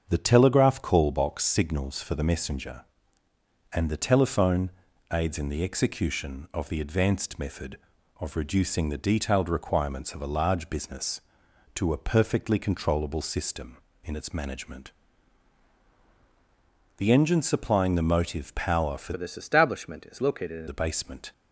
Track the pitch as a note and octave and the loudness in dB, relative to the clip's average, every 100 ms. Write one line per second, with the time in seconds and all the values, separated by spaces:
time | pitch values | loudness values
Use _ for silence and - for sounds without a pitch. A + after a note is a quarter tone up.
0 | _ F2 - B2 C3 C3+ C3+ - - F2+ | _ -2 6 8 8 8 6 4 4 4
1 | D2+ C2+ C#2+ - - - D#2+ D2 C2+ - | 4 2 -2 -2 -2 0 0 -2 -4 -10
2 | - D2 D#2 E2 - C#2 - B1 - _ | -6 -2 0 0 -2 -6 -8 -14 -18 _
3 | _ _ _ _ _ _ _ - D#2 D2+ | _ _ _ _ _ _ _ -2 0 -2
4 | - C3 C3 - F#2 F2+ F#2 - _ _ | 2 4 4 4 4 2 -2 -8 _ _
5 | _ E2+ E2 D2+ C#2+ D2 F2+ - B2 - | _ -2 -2 -2 -4 -2 -4 0 -2 0
6 | E2 - C#2+ C2+ D2 - D2+ D#2+ D2 F2 | -2 -2 -8 -10 -8 -8 -4 -4 -2 2
7 | F#2+ G2 - - C#2 - C2+ - _ _ | 2 2 -4 -8 -8 -8 -14 -14 _ _
8 | _ _ D#2 E2+ D2+ G2 F2+ - D#2 C#2+ | _ _ -6 -4 0 0 2 0 -2 -2
9 | G2 A2 - G2 E2+ E2 - E2 C#2+ C2+ | 0 0 2 0 2 -2 0 0 0 -6
10 | C2+ D2 C#2+ D2+ E2+ F#2 D#2 D2+ - C2+ | -10 -10 -4 0 0 0 -2 -8 -8 -10
11 | - - _ _ _ _ _ - F2+ D2+ | -10 -10 _ _ _ _ _ -4 -2 -2
12 | - A2+ A2 - - G#2+ - F2 - D2+ | 2 2 2 0 0 0 0 -2 0 0
13 | D2+ D#2 - - - - B1 B1+ _ _ | -2 -4 -4 -6 -6 -10 -14 -18 _ _
14 | D#2+ D2+ - E2+ C#2 B1+ - C#2+ C2 _ | -8 -8 -6 -6 -6 -8 -12 -14 -16 _
15 | _ _ _ _ _ _ _ _ _ _ | _ _ _ _ _ _ _ _ _ _
16 | _ _ _ _ _ _ _ _ _ _ | _ _ _ _ _ _ _ _ _ _
17 | G2+ B2+ D3+ E3+ - D3 - G#2 F#2 F2 | 4 4 6 2 2 -2 2 2 4 2
18 | D#2+ E2+ E2+ E2 C2+ - - E2+ D#2 C#2 | 4 2 2 -6 -8 -6 0 0 0 -4
19 | - F2+ F2 - - D3+ D#3 G2 - D#2 | -8 -8 -8 -10 0 2 2 0 -10 -14
20 | - - C3+ - F2 E2 D#2+ - E2 - | -16 -4 -4 -2 -8 -8 -10 -4 -2 -2
21 | - C2+ - _ _ | -8 -14 -16 _ _